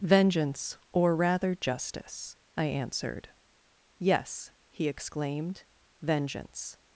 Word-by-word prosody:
"Vengeance, 185 -7 +5
or 175 -1 +5
rather 180 +2 +3
justice," 130 -8 -4 0.2
I 160 - +2
answered. 135 -4 -3 0.7
"Yes," - - +2 0.2
he 160 - -2
exclaimed, 150 +4 -4 0.4
"vengeance. 150 -3 -2
160 Hz, 85 wpm, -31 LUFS, 145-180 Hz, 0.7 s, Vengeance